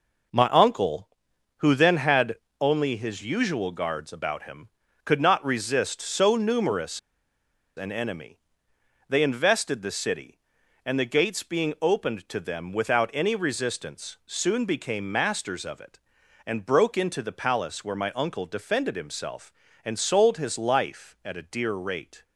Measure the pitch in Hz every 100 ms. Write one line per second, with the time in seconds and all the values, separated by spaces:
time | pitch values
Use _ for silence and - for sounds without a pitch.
0 | _ _ _ 120 120 151 226 - 92 76
1 | - _ _ _ _ _ 151 135 165 170
2 | 143 139 120 - _ _ 139 151 143 113
3 | 117 98 104 202 233 139 92 87 85 78
4 | 78 85 78 76 - 71 - _ _ _
5 | - 147 160 190 139 120 107 131 104 -
6 | - - 196 233 214 240 180 98 80 -
7 | _ _ _ _ _ _ _ - 95 104
8 | 117 85 62 _ _ _ _ _ _ _
9 | _ 135 147 123 175 220 - 127 98 -
10 | 113 80 64 _ _ _ _ _ 127 135
11 | 123 147 196 190 - 170 160 - 160 202
12 | 147 107 _ 107 87 82 87 104 110 120
13 | 113 143 190 220 165 117 127 - 82 71
14 | - - - - 175 233 214 147 - 104
15 | 98 107 180 208 - 90 82 73 - _
16 | _ _ _ _ - 113 95 139 220 190
17 | 185 - 107 - 127 123 82 - 101 101
18 | 98 123 160 - 87 104 - 233 254 92
19 | 73 - 76 62 - _ _ _ 117 113
20 | - 190 226 220 131 - 113 135 87 -
21 | - _ 101 87 80 120 117 95 92 87
22 | - - _